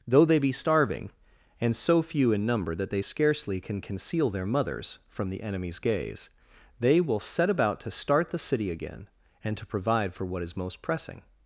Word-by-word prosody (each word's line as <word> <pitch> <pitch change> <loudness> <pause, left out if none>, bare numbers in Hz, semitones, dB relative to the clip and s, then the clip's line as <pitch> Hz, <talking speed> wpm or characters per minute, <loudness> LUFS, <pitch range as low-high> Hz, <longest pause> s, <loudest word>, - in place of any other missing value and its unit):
Though 140 +7 +8
they 160 -1 +5
be 140 -2 +2
starving, 155 +2 +2 0.5
and 115 0 +1
so 165 +9 +5
few 150 -7 +2
in 105 -1 +1
number 105 -8 0
that 95 +3 -4
they 100 -1 -1
scarcely 150 -4 +1
can 100 +1 -6
conceal 125 - -1
their 95 -3 -4
mothers 135 +6 -2
from 100 - -5
the 95 - -6
enemy's 95 -5 -5
gaze, - - -2 0.5
they 140 +8 +6
will 140 -11 0
set 170 - +1
about 105 - +2
to - - -8
start 150 +4 +2
the 175 - -3
city 120 - 0
again 85 -1 -9 0.3
and 110 -1 -3
to - - -10
provide 105 -2 0
for 95 - -7
what 90 -1 -5
is 85 0 -9
most 90 -1 -7
pressing. - - -4
115 Hz, 195 wpm, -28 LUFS, 95-150 Hz, 0.5 s, Though